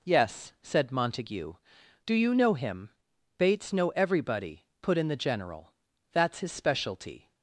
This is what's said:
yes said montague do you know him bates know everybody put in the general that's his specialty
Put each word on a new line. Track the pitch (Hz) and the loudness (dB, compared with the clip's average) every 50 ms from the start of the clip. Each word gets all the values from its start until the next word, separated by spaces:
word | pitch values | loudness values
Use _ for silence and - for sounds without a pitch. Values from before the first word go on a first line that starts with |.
| _ | _
yes | 175 175 147 117 - - - - - _ _ | 4 4 4 4 4 -2 -14 -18 -20 _ _
said | _ - - 160 139 123 | _ 0 0 0 0 2
montague | 131 131 123 120 113 - 120 - 107 95 78 78 82 _ _ _ - - - _ _ _ _ | 0 -2 -2 -2 -2 -6 -8 -8 -8 -8 -8 -8 -12 _ _ _ -20 -20 -20 _ _ _ _
do | - 226 | 0 2
you | 226 226 240 | 2 2 2
know | 247 254 247 233 | 4 4 4 4
him | 196 127 117 110 92 90 98 - _ _ _ _ _ _ _ _ _ | 2 2 -2 -4 -6 -8 -10 -16 _ _ _ _ _ _ _ _ _
bates | - 180 185 208 202 - - | 2 4 4 4 0 -2 -4
know | 202 185 180 170 | 0 0 0 0
everybody | - 180 190 175 196 165 123 - 113 104 98 82 76 - _ _ _ _ | 2 0 0 2 2 0 0 -2 -4 -4 -4 -8 -10 -14 _ _ _ _
put | - - 180 | -2 0 0
in | 165 160 156 | 2 0 0
the | 147 | -2
general | 127 - 143 120 104 92 90 82 78 78 _ _ _ _ _ _ _ _ _ | -2 -2 -2 -2 -2 -4 -8 -12 -14 -16 _ _ _ _ _ _ _ _ _
that's | _ 165 170 170 - - | _ 0 0 0 0 -8
his | 196 170 | -8 -8
specialty | - - - 156 139 - - 117 95 _ - 85 62 60 _ _ _ _ | -8 -2 0 0 0 0 -4 -6 -8 _ -12 -14 -14 -16 _ _ _ _